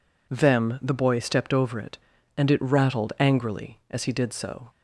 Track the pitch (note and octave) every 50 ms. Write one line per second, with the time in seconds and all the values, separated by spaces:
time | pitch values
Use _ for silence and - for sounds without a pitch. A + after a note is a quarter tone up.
0 | _ _ _ _ _ _ C3+ A#2 D#3 C#3+ C3 A#2 A2+ A2+ A#2+ C3+ - C3+ C#3 A#2+
1 | C3 B2+ B2 A#2+ - - - C3 - - C#3 C3 C3 A#2 A#2 A2 - - - _
2 | _ _ _ _ _ _ _ - C#3+ C3+ D3 - - B2+ C#3 C#3+ C3+ C3+ - A#2
3 | G#2+ A2 - - C#3+ C#3 C#3 B2+ A2+ A2+ G2+ - - - - _ _ _ - B2
4 | - C3+ A#2 B2+ B2 A2 - - - G2 - - A#2+ - _ _